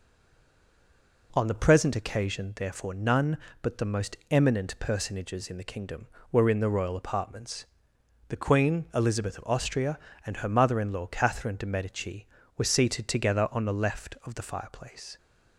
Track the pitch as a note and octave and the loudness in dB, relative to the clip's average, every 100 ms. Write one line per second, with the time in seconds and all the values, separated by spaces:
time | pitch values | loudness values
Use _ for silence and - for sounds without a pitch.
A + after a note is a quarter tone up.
0 | _ _ _ _ _ _ _ _ _ _ | _ _ _ _ _ _ _ _ _ _
1 | _ _ _ C3 A2 G#2+ - D#3 D3+ A2+ | _ _ _ -2 0 2 8 8 6 -2
2 | - A2 G2 - G2 G2+ F#2+ - G2 F#2 | -2 -2 -2 -4 -8 -6 -6 -6 -8 -2
3 | A2 B2+ D3 D#3 - - A#2 - G#2+ G2+ | 4 4 4 -2 -8 -4 -4 -2 -2 -2
4 | G2 - _ D3 C#3 A2 F#2+ - - G2+ | -2 -8 _ 6 6 4 -2 -6 -2 -2
5 | - G2 F2+ F#2 F#2+ F#2 F#2 G#2+ G2 D#2+ | -2 -6 -6 -8 -8 -10 -10 -10 -10 -10
6 | - - - B2+ A2+ G#2+ G#2+ G2+ F2+ F#2 | -14 -20 0 4 4 4 2 2 0 -4
7 | - G#2 F#2 G#2 A#2+ - - _ _ _ | -4 -4 -4 -10 -12 -12 -14 _ _ _
8 | _ _ - - - C#3 C#3 E3 D#3 B2+ | _ _ -10 -8 2 4 4 0 -2 0
9 | A#2 A2 G#2+ - - B2 - C3+ C3+ D3+ | 2 0 -4 -8 -2 -2 0 -2 -2 -6
10 | - - - - G#2 A2 B2+ A#2 G#2 G2 | -14 -14 -10 -6 0 4 4 2 -2 -4
11 | F2 - A#2+ - A#2 G2 G2 G2 F#2+ - | -6 0 0 0 -6 -6 -4 -4 -4 -8
12 | G2 G2 - - _ - G#2+ - B2 - | -10 -12 -16 -20 _ -4 2 4 4 2
13 | A2+ A#2+ G#2+ G2+ G#2+ A#2 G#2+ G2+ G#2 - | -4 0 2 2 0 0 -2 0 -2 -2
14 | - - - A2+ - F#2+ - - - - | -12 -14 -12 -12 -8 -8 -10 -16 -18 -16
15 | - - _ _ _ | -18 -18 _ _ _